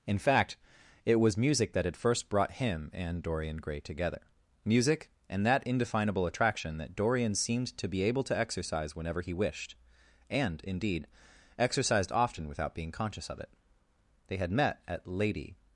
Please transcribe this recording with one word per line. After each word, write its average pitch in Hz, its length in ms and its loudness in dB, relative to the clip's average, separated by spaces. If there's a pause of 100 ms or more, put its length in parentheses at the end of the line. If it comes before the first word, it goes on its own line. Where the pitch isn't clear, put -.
In 101 120 0
fact, 131 380 2 (480)
it 117 120 6
was 110 200 6
music 120 360 2
that 90 120 2
had 87 120 0
first - 320 0
brought 101 240 2
him 85 400 -2
and 87 300 -4
Dorian 78 340 -2
Gray 76 220 -6
together, 80 420 -4 (440)
music 123 460 2 (180)
and 98 160 0
that 131 200 4
indefinable 107 600 0
attraction 87 520 0
that 80 180 -8
Dorian 113 400 0
seemed 120 420 -2
to - 100 -4
be 92 160 0
able 123 200 2
to - 140 0
exercise 85 580 -4
whenever 82 260 -2
he 87 120 -6
wished, 85 420 -2 (540)
and, 87 340 -2
indeed, 92 440 -2 (500)
exercised 117 540 2
often 107 380 0
without 73 260 -4
being 82 160 -6
conscious 101 380 -6
of 71 100 -8
it. - 100 -10 (760)
They 95 100 -4
had 90 140 0
met 123 360 0
at 85 200 -8
Lady 92 480 -2 (200)